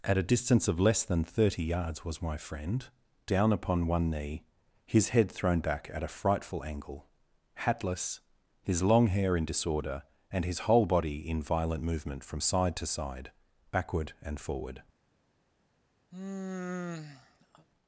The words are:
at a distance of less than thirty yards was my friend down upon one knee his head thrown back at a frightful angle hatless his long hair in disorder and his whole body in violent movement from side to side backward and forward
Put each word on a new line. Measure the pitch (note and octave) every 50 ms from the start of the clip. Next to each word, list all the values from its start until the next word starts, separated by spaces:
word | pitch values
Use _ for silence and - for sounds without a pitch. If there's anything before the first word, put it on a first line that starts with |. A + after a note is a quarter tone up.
| -
at | - G2
a | F#2+ F2+
distance | - B2 A#2 - - B2 A2 -
of | - E2+ E2
less | F#2+ G#2+ A2 - -
than | - F2+ E2 D#2+
thirty | - - - A2 G2+ - - E2
yards | D#2 E2+ F2+ F2 E2 D#2+ - -
was | E2 D#2+ - E2+
my | E2 D2+
friend | D2+ - - - D2 D2+ E2+ G#2+ C3 - - _ _ _ _ _ _ _
down | - - - G#2 A2 G#2
upon | F#2+ - - F2+ F2 E2+
one | E2 E2+ E2+ E2+ E2
knee | D#2+ D2+ D2 D2 D2+ E2 - _ _ _ _ _ _ _ _
his | - - A2+ G2+ -
head | - B2 G#2+ -
thrown | - - - F#2 F2 E2+
back | D#2 D#2 D2 C#2+ - - -
at | D#2+ D#2+
a | D2+ -
frightful | - - G2 G2+ - - - G2 D#2+ C2+
angle | D2+ D2+ D2 - - C#2 C#2+ - _ _ _ _ _ _ _ _ _ _
hatless | - - A#2+ A2+ - - F#2 F2+ - - - - - _ _ _ _ _ _ _ _ _
his | - F2+ E2+
long | F2+ G2 A2+ A#2 A#2+
hair | G#2 F2+ G2+ G2 F#2+ F2+
in | E2+ D#2+
disorder | - - - - E2+ D2+ D2+ C2+ C#2 C2+ C#2 - _ _ _ _ _
and | - F#2+ E2+
his | F2 F2 -
whole | - - A2+ A#2+ G#2+
body | E2 F2+ F2 D#2 D#2 D2 D#2 E2
in | D#2+ E2 D#2 D2+
violent | - E2+ E2 E2 D#2+ D#2+ D#2 D#2+
movement | E2 E2 D#2 - C#2+ C#2 C2+ -
from | - - D2
side | - - - F#2 F#2 F2+ D#2+
to | - -
side | - - - D2+ C2+ C2 C2 C2+ - _ _ _ _ _ _ _ _
backward | - F#2 F2 - - E2 D2+ D2 - _
and | - D#2 D2+ D2
forward | - - D2 C2+ C2 B1+ B1+ - - _ _ _ _ _ _ _ _ _ _ _ _ _ _ _ _ _ _ _ _ _ _ _ _ _ F3 F3+ F#3+ G3 G3 F#3+ F#3+ F#3 F#3 F#3 F3+ F3+ F3+ F3+ F3 F3 E3+ D#3+ D#3 D3+ C#3+ B2+ B2+ _ _ _ _ _ _ - D#3 _ _ _ _